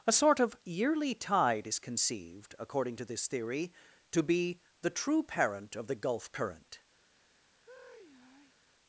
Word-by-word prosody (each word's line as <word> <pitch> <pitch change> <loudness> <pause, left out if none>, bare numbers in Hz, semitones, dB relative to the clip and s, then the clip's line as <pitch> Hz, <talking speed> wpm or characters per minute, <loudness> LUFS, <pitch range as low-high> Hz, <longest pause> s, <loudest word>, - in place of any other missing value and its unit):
A - - +7
sort 295 +4 +8
of 240 -1 +3
yearly 260 - +1
tide 120 - +2
is 110 - 0
conceived, 105 -5 -2
according 125 +1 -3
to 125 - -8
this 115 -3 -2
theory, 135 +7 -4 0.4
to 165 - +3
be 175 +2 +1 0.2
the 175 - +1
true 310 - +1
parent 105 - -1
of - - -8
the 135 - -2
Gulf - - -4
current. - - -7
145 Hz, 135 wpm, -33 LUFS, -, 0.4 s, sort